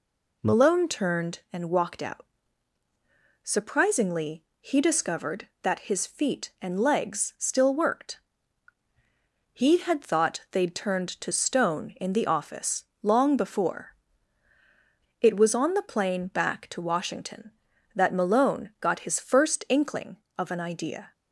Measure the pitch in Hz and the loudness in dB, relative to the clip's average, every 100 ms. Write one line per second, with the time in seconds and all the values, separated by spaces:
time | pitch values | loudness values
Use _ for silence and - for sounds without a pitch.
0 | _ _ _ _ 214 220 285 349 339 - | _ _ _ _ 2 6 6 4 0 -2
1 | 185 170 170 170 _ 175 175 180 170 - | -2 -2 -4 -8 _ -10 0 0 0 -6
2 | 135 - - _ _ _ _ _ _ _ | -10 -10 -18 _ _ _ _ _ _ _
3 | _ _ _ _ - 214 214 285 392 415 | _ _ _ _ -4 -4 -2 0 2 2
4 | 190 170 156 160 _ _ - 269 330 - | 0 -2 -6 -10 _ _ 0 2 2 0
5 | - 165 - - - _ 190 180 - 196 | -2 -6 -6 -8 -12 _ -4 -4 -2 -4
6 | - - 285 - - _ 185 185 254 226 | -4 -2 -2 -2 -10 _ -6 0 2 0
7 | - 202 - _ - - 262 269 330 - | -2 -6 -6 _ -2 2 2 2 -2 -2
8 | - - _ _ _ _ _ _ _ _ | -12 -16 _ _ _ _ _ _ _ _
9 | _ _ _ _ _ - 262 349 349 302 | _ _ _ _ _ 0 4 4 2 -2
10 | - 160 165 - - 190 180 - 208 190 | 0 0 0 -2 -6 -2 -2 -2 -4 -2
11 | 180 - - - - 262 208 151 - - | -4 -8 -6 -2 0 2 2 -2 -8 -6
12 | 185 196 - 156 - - - - _ _ | -2 0 0 -2 -4 -8 -6 -6 _ _
13 | 202 226 277 277 - - 175 - - _ | 2 4 4 2 0 0 -2 -2 -16 _
14 | _ _ _ _ _ _ _ _ _ _ | _ _ _ _ _ _ _ _ _ _
15 | _ _ 226 196 214 233 294 381 - 220 | _ _ 2 6 4 4 0 0 -2 -2
16 | 190 185 180 175 170 - - - 170 170 | -2 -2 -4 -2 -2 -4 -12 -10 -4 -4
17 | - - 185 - - _ _ _ _ 196 | -4 -10 -14 -18 -20 _ _ _ _ 0
18 | 185 185 180 233 262 - - _ 170 170 | 2 2 2 4 4 0 -8 _ -2 -2
19 | - - - 262 302 - - 269 285 - | -4 -6 2 4 4 -2 0 0 0 -4
20 | - 190 _ - 180 175 170 165 156 - | -10 -20 _ -8 -6 -4 -6 -6 -8 -8
21 | - _ _ | -14 _ _